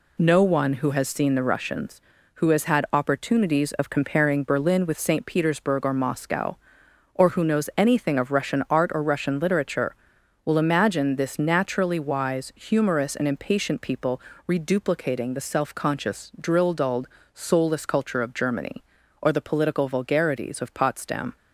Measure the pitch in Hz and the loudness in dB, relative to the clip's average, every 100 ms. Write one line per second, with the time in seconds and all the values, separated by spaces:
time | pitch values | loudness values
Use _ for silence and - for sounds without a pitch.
0 | _ - 165 175 196 160 139 135 147 139 | _ 0 4 6 6 4 2 0 0 0
1 | 135 - 143 131 127 - - 78 71 - | -2 0 0 2 0 -2 -2 -6 -8 -12
2 | _ _ _ - 165 156 - 147 - 147 | _ _ _ -2 2 2 2 0 2 0
3 | 147 139 - 233 190 143 143 - 143 - | 2 -2 0 0 2 2 0 -2 -2 -2
4 | 135 156 147 143 135 143 151 185 175 151 | 0 2 2 2 0 0 2 2 0 -2
5 | - 156 - 180 160 143 - 139 135 135 | 0 -2 0 -2 0 -2 -2 0 0 0
6 | 127 135 - 123 - - _ _ _ _ | -2 -4 -6 -4 -4 -8 _ _ _ _
7 | _ - 180 185 160 151 147 - 220 247 | _ 2 4 4 0 0 0 0 2 2
8 | - 135 127 139 - 139 - 156 175 156 | 2 0 0 0 0 -4 0 2 2 0
9 | 151 143 - 139 175 175 139 - 107 - | -2 -2 -2 -2 0 0 -2 -2 -4 -6
10 | _ _ _ _ - 156 160 170 214 170 | _ _ _ _ 0 2 2 4 2 2
11 | 139 135 131 - 151 170 196 - 180 170 | 0 0 -4 -2 0 2 0 -2 -2 -2
12 | 143 139 131 131 - - - 220 214 156 | -2 -2 -2 -4 -10 -18 -2 0 2 2
13 | 139 - 147 143 - 202 - 147 - 131 | -2 -2 -2 -2 -2 -2 0 -6 -4 -4
14 | 131 127 - - - 175 151 196 - 170 | -4 -4 -10 -14 -4 -4 0 -2 0 -2
15 | - 123 120 131 - 151 147 - 151 143 | -2 -2 -4 -6 -2 -2 -2 -2 -2 0
16 | 104 - - - 165 170 180 156 135 123 | -4 -6 -14 -10 0 2 2 0 -2 -2
17 | 131 - _ - - 175 165 156 - 143 | -6 -18 _ -16 0 2 2 -2 -2 -2
18 | - 127 117 - 127 113 - - _ _ | -2 -4 -4 -2 -2 -2 -6 -12 _ _
19 | _ _ 151 147 - 156 151 147 135 131 | _ _ 0 0 -2 0 0 0 -2 -2
20 | 127 147 165 127 - - 123 - 131 - | 0 0 2 -2 -6 -8 -10 0 0 0
21 | - 110 147 - _ | -8 -6 -6 -10 _